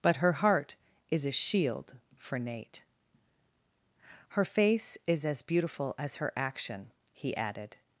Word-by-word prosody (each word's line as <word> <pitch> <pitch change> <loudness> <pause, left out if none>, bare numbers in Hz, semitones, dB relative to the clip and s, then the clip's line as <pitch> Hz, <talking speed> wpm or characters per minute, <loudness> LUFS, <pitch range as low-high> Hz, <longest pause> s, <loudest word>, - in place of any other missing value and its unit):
But 170 - +5
her 180 0 +5
heart 195 -6 +3 0.3
is 160 -3 0
a 140 - 0
shield 135 - +2 0.2
for 130 0 -5
Nate." 120 -2 -6 1.5
"Her 200 -1 +2
face 215 +3 +3
is 170 -3 +1
as 145 -5 -1
beautiful 165 -5 -1
as 145 -1 -1
her - - -2
action," 130 -7 -3 0.2
he - - -4
added. 105 -1 -5
145 Hz, 135 wpm, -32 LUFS, 125-175 Hz, 1.5 s, But